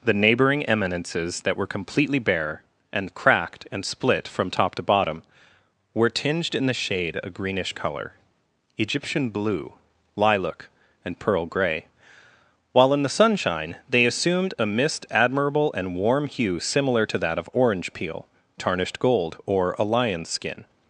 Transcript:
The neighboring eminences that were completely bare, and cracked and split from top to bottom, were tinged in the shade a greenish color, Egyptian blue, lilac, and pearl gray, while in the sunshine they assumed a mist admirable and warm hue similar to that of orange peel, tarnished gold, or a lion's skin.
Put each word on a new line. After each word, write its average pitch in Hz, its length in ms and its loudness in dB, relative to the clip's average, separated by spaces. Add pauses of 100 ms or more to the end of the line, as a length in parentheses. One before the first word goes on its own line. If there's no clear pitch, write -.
The 113 100 4
neighboring 120 520 2
eminences 90 760 -2
that 95 160 -2
were 98 100 -4
completely 139 500 -2
bare, 85 460 -2 (280)
and 95 220 -6
cracked - 580 0
and 98 140 -6
split 107 420 0
from 95 220 -2
top 92 260 0
to 92 80 -4
bottom, 85 380 2 (720)
were 117 160 4
tinged 160 460 -2
in 120 100 0
the 131 80 2
shade 90 500 -4
a 101 60 -8
greenish 95 440 -4
color, - 400 -6 (640)
Egyptian 131 520 -2
blue, 104 440 -4 (420)
lilac, 101 540 0 (360)
and 90 140 -6
pearl 87 260 2
gray, 85 400 -2 (880)
while 135 220 8
in 143 100 2
the 139 60 0
sunshine 90 680 2 (160)
they 120 160 6
assumed 180 520 0
a 117 60 2
mist 113 460 -2
admirable 143 640 2
and 92 200 -4
warm 123 340 0
hue 95 320 -2
similar 127 440 0
to 104 140 -4
that 82 200 -2
of 85 140 -8
orange 110 400 0
peel, 82 340 -8 (300)
tarnished 90 420 -2
gold, 101 460 0
or 95 340 0
a 110 60 2
lion's 104 460 -2
skin. - 340 -8 (240)